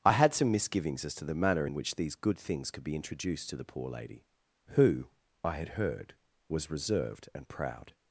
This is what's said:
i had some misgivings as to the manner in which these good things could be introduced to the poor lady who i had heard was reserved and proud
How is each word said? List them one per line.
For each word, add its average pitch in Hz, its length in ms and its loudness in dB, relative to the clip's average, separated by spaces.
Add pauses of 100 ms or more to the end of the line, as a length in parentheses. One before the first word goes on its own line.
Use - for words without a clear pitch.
i 104 100 8
had 147 200 8
some 127 180 4
misgivings 80 540 0
as 73 100 -8
to 76 100 -10
the 78 100 -2
manner 85 320 2
in 71 100 -2
which 71 220 -6
these 78 200 -4
good 104 240 0
things 71 320 -6
could - 120 -12
be 76 120 -4
introduced 78 540 -6
to 73 80 -10
the 64 80 -10
poor 64 240 -8
lady 60 380 -12 (420)
who 85 400 4 (340)
i 82 140 -4
had 80 120 -8
heard 80 440 -4 (360)
was 78 200 -4
reserved 71 640 -4
and - 160 -14
proud - 460 -8 (160)